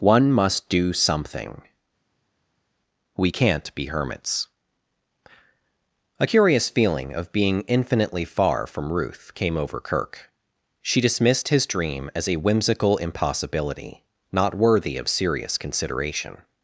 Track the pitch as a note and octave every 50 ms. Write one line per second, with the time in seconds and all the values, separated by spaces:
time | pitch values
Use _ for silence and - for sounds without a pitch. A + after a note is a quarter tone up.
0 | F#2 G2 A2 B2 C3+ C#3 C3+ A2 G2 F#2+ - - _ _ G2 F2+ F2 F2+ F2 -
1 | - - D#2 D2+ D2 - - - - - - - - _ _ _ _ _ _ _
2 | _ _ _ _ _ _ _ _ _ _ _ _ _ _ _ _ _ _ _ _
3 | _ _ _ - F#2+ F2+ - - C3 G#2+ D#2+ D2+ - - _ D2 C#2 C2+ D#2 D#2
4 | C#2+ B1+ G#1 - _ - - - - _ _ _ _ _ _ _ _ _ _ _
5 | _ _ _ _ _ - - _ _ _ _ _ _ _ _ _ _ _ _ _
6 | _ _ _ _ C#3 - - A3 G#3 F#3 D3 A#2 - - _ - A2+ G2 D#2+ C2+
7 | C2 C#2 B1+ D2+ F2+ - - G#2 G2+ G2 F#2+ F#2+ - - A#2+ B2+ B2 - B2 A2
8 | G#2+ - - F2+ E2 - - - G2 E2+ C2+ G#1+ A1 - - - D2 D2+ E2+ F2
9 | C#2+ A1+ - - - - _ - G2 E2+ E2 E2 D2 C#2 - B1 _ - F2 C#2
10 | - - - - - _ _ _ _ _ _ _ _ _ _ _ _ - - B2+
11 | A#2 A#2 - - A#2 A#2 B2+ - - - D3+ C3+ - - - F#2 E2+ D#2 C#2 C2+
12 | C#2 - _ E2+ E2+ G2 F2+ D#2 D#2+ G#2 G#2+ A2+ G#2+ - A2+ - A2 G2+ G#2 -
13 | E2+ E2+ - - D#2+ D2 C#2+ - - D2 - D#2 D2 D2 C2+ - A#1+ G#1 - -
14 | _ _ _ _ _ _ - F#2+ F#2+ G2 - G2 A2 A#2 A2+ G2+ D#2+ D#2+ C2 B1+
15 | B1 - - - F#2+ F2 D2+ B1+ A#1 - - - - D2 - - E2 D2+ B1 C2
16 | D2 D2+ D2+ - - G1+ G1+ - _ _ _ _